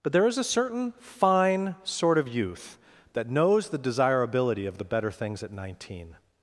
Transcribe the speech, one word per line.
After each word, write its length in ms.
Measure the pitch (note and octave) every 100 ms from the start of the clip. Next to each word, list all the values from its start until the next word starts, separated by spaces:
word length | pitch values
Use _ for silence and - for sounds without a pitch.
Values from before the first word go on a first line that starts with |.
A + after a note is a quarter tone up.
"But 100 | D3+
there 140 | E3+ A3
is 100 | A#3+
a 60 |
certain 500 | A#3+ A#3 B3 A#3 B3
fine 800 | - - - F#3+ F#3 F#3 F#3+ F#3+ F3+
sort 340 | - - E3+ D#3+
of 120 | C3
youth 500 | A#2+ F#2+ F2+ - - _ - _
that 160 | A#2 A#2
knows 400 | C3+ F3 G#3+ -
the 80 | D3+
desirability 880 | B2+ A#2+ C3 C3 A#2 B2 B2+ G#2
of 120 | G2 F#2
the 80 |
better 260 | F#2 A2+ G#2+
things 320 | - G#2+ G2+
at 80 | A2
nineteen." 640 | G2+ F#2+ F2+ - F#2 E2 E2+ _ _